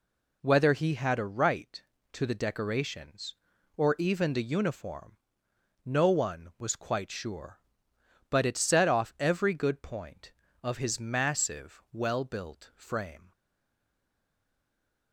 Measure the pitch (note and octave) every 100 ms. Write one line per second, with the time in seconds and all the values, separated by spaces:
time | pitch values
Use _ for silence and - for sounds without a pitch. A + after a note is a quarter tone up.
0 | _ _ _ _ C3 C#3 D3 C#3 D#3+ C3+
1 | C3 B2 G2+ G#2 D#3+ G#2 - - _ _
2 | _ - B2 A2 G#2+ - G#2 A2+ C#3 -
3 | D2 - - _ _ _ _ - D3+ D3
4 | F3 F#3 E3 B2+ A#2 E3 G3 - G2 D2
5 | - _ _ _ _ _ _ _ B2+ C#3
6 | F3+ F3 A2 E2+ E2+ _ A#2 - - A2
7 | F#2+ - A2+ F2 D2 - _ _ _ _
8 | _ _ _ C3+ B2+ - - E3 F3+ A#2+
9 | A2+ - C#3+ F3 G3+ E3 C#3 C#3 - A2+
10 | D#2+ - - _ _ _ A#2+ A#2+ B2+ -
11 | A#2 B2 C3+ D3+ - C#2+ C2 - _ A2+
12 | A#2 B2 C3 G#2 E2+ - - _ - A#2
13 | F#2 C#2+ F2+ _ _ _ _ _ _ _
14 | _ _ _ _ _ _ _ _ _ _
15 | _